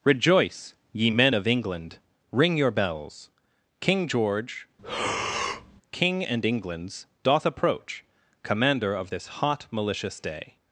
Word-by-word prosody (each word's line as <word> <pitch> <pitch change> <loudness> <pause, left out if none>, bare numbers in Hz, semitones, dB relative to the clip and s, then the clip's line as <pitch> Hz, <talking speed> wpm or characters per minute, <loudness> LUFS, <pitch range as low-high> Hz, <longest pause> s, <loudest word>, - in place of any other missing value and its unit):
Rejoice, 145 +7 +4 0.2
ye 115 +1 +2
men 125 +4 +6
of 100 - 0
England, 95 -9 -1 0.3
ring 160 +8 +4
your 140 -4 +3
bells. 90 -9 -4 0.5
King 180 -1 +2
George, 110 -2 -2 1.3
King 185 +1 +1
and 120 -7 -2
England's, 95 -5 -4 0.2
doth - - +4
approach, - - -1 0.4
Commander 115 -2 +2
of 95 -2 -6
this - - -7
hot, 145 0 -2
malicious 105 -3 -4
day! - - -9
115 Hz, 120 wpm, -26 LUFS, 100-145 Hz, 1.3 s, men